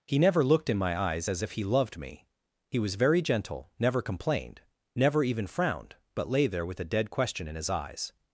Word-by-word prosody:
he 140 - +1
never 170 0 +6
looked 155 +2 +4
in 110 - +2
my 90 -3 0
eyes 85 -4 -1
as 95 -1 -2
if 110 - -4
he 110 - -4
loved 120 -2 +1
me! 65 -4 -13 0.5
He 125 - +1
was 105 -3 -1
very 135 - +5
gentle, 95 - -2
never 125 +1 +2
complained, 85 - -4 0.3
never 145 +4 +4
even 115 -5 -1
frowned, - - -3 0.2
but - - -4
lay 140 +2 +4
there 85 -8 -3
with 90 +1 -8
a 85 -3 -6
dead 110 -1 0
question 115 - -2
in 75 - -9
his 80 -1 -3
eyes. - - -4
110 Hz, 215 wpm, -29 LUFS, 90-135 Hz, 0.5 s, never